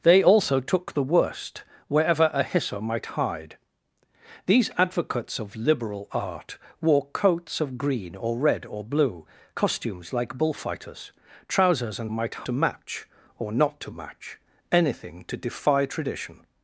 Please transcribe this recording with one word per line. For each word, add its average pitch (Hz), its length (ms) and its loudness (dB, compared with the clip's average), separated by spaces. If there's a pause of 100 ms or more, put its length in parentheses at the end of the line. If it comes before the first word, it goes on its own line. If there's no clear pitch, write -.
They 185 200 8
also 170 360 6
took - 340 -2
the 143 100 0
worst, 135 600 0 (240)
wherever 156 460 2
a 139 100 2
hisser - 380 -2
might 113 360 -4
hide. 85 400 -4 (880)
These 220 300 4
advocates - 640 -2
of 104 160 -8
liberal 110 560 -2
art 95 460 -6 (240)
wore 147 260 2
coats - 540 0
of 135 160 -2
green 113 380 -2
or 117 220 -4
red 127 280 0
or 107 180 -8
blue, 113 440 0 (280)
costumes 101 580 -4
like 123 240 -4
bullfighters, - 760 -6 (360)
trousers 127 520 2
and 110 120 -4
might 113 360 -4
to 123 80 -4
match - 560 -4 (300)
or 107 140 -6
not 147 280 0
to - 120 -12
match - 460 -14 (340)
anything 101 520 0
to - 120 -8
defy 139 520 0
tradition. 98 580 -8 (180)